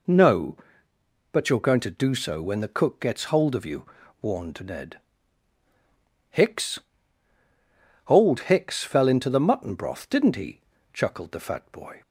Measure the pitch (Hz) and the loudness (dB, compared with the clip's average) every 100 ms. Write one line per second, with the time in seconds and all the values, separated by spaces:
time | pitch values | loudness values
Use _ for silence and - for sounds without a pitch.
0 | - 180 170 90 69 - _ _ _ _ | 4 6 6 6 -2 -10 _ _ _ _
1 | _ _ _ - - 123 - 127 87 82 | _ _ _ -2 0 0 2 0 0 -2
2 | 135 127 - 78 82 104 107 - 151 - | -2 -2 -6 -6 -4 -4 -6 -2 -2 0
3 | 123 - - 156 156 123 78 69 - - | -6 -4 -2 0 0 -2 -6 -10 -12 -20
4 | - _ 110 90 85 73 95 82 67 - | -20 _ -6 -6 -8 -12 -12 -12 -12 -20
5 | _ _ _ _ _ _ _ _ _ _ | _ _ _ _ _ _ _ _ _ _
6 | _ _ _ - 214 - - - _ _ | _ _ _ 0 0 0 -10 -10 _ _
7 | _ _ _ _ _ _ _ _ _ _ | _ _ _ _ _ _ _ _ _ _
8 | - 170 214 120 - 185 - - - 139 | 4 6 6 0 2 0 0 -10 0 2
9 | 131 131 131 131 165 269 - 98 78 - | 4 2 2 0 2 0 -4 -8 -8 -8
10 | - 277 277 131 76 - _ _ _ - | -4 2 2 0 -10 -14 _ _ _ -4
11 | 117 - 85 76 - 92 _ - - - | -4 -4 -14 -12 -8 -8 _ -20 -18 -20
12 | _ | _